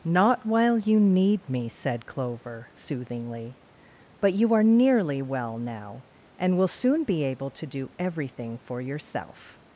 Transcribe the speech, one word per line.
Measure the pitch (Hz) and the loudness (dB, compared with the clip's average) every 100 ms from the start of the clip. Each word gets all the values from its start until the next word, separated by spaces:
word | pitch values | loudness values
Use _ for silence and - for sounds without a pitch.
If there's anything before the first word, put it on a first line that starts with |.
"Not | 165 180 214 240 | 2 4 4 2
while | 220 226 240 233 | 0 2 2 2
you | 208 214 | 2 4
need | 202 185 190 208 - | 6 4 4 0 -2
me," | 127 117 | -4 -4
said | - 143 120 | -6 -4 -4
Clover, | - - 123 117 120 113 113 | -6 -6 -6 -6 -10 -14 -16
soothingly. | - - 131 123 120 117 117 117 131 _ - - - - - | -20 -8 -8 -6 -8 -8 -8 -10 -16 _ -20 -20 -20 -20 0
"But | 202 | 0
you | 196 226 | 2 2
are | 220 | 4
nearly | 220 226 262 247 165 139 | 6 6 6 4 2 -2
well | 135 135 117 113 | -4 -4 -4 -6
now, | 120 110 104 120 - - - - | -6 -8 -12 -14 -18 -20 -20 -2
and | 185 180 | 0 2
will | 185 | 0
soon | - 254 311 | 0 0 0
be | 285 165 | 0 -2
able | 139 127 139 | -2 -4 -8
to | - 147 | -8 -10
do | 135 131 - | -8 -10 -6
everything | 180 165 139 - 117 117 | -6 -4 -8 -8 -10 -10
for | - 123 | -8 -8
yourself." | 127 147 - 123 76 - - - _ | -6 -8 -8 -10 -10 -18 -20 -20 _